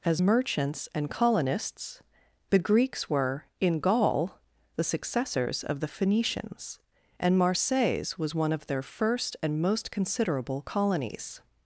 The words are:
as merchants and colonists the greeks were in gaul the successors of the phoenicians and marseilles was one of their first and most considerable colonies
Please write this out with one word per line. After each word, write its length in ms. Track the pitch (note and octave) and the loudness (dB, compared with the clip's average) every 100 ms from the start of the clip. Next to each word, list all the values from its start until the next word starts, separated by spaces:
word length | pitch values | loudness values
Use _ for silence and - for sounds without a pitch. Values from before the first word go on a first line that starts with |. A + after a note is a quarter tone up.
as 200 | F3 D#3+ | 2 2
merchants 680 | F#3 A#3 C4 - C#3+ D3+ - | 4 4 2 -2 -2 -4 -6
and 160 | D3+ D3 | -4 -4
colonists 920 | - A#3+ G#3+ C3 E3 - - - - _ _ _ _ _ | 2 2 4 2 0 -4 -10 -16 -16 _ _ _ _ _
the 80 | G3 | 2
greeks 500 | E3+ G#3+ C4 - - | 6 4 4 -2 -2
were 360 | C#3+ C3 C#3 _ _ | 0 0 -2 _ _
in 200 | F#3 D#3+ | 0 2
gaul 580 | F3+ A#3 E3+ B2 F3+ - _ _ _ | 2 4 4 2 -2 -6 _ _ _
the 80 | - | -4
successors 800 | E3 E3 - - C4 C3+ B2 - | -2 -2 -2 -2 0 -2 -2 -4
of 180 | - C#3+ | -4 -4
the 60 | D3+ | -4
phoenicians 920 | - G3 G#3+ A3+ - - - - - _ _ _ _ | 0 2 2 0 -4 -8 -12 -14 -16 _ _ _ _
and 200 | F3+ F#3 | 2 4
marseilles 800 | F3+ F3+ - C4 G#3 F2 - - | 4 2 0 2 2 0 -4 -4
was 160 | D#3 | -4
one 180 | D#3+ D#3 | 0 0
of 140 | D#3 - | -2 -2
their 160 | C3+ | -4
first 540 | C#3 - A3 A#3+ - - | -4 -2 -2 0 -4 -4
and 200 | D3+ D3+ | -2 0
most 300 | F3 A3 - | 0 -2 -4
considerable 680 | - F#3 - G#3+ C#3 A#2+ C3+ | -4 -2 0 0 -2 -2 -6
colonies 800 | - G3+ G3+ F3+ A2+ - - - _ _ | -4 -2 0 0 -2 -8 -12 -16 _ _